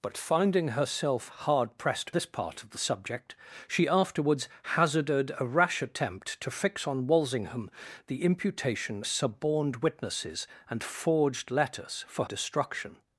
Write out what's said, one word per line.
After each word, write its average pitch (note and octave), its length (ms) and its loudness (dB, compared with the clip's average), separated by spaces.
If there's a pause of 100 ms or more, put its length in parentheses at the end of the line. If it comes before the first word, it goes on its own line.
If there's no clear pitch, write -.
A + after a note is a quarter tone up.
But - 160 -6
finding F3+ 520 4
herself C3 600 0
hard C3+ 480 2
pressed - 360 -2
this - 160 0
part E2+ 340 -6
of A2 80 -18
the - 80 -12
subject, - 560 -4 (340)
she E3 200 2
afterwards D3+ 600 2 (160)
hazarded D3 760 2
a C3 60 0
rash D#3+ 360 2
attempt G#2 600 -4
to C3+ 100 -4
fix - 340 -2
on C3 220 -2
Walsingham A#2+ 640 0 (340)
the C3+ 180 -4
imputation C#3+ 800 0
suborned D3 760 0
witnesses - 680 -4 (240)
and A#2 140 -4
forged D3+ 640 0
letters - 580 -2
for - 180 -2
destruction. - 760 -4 (220)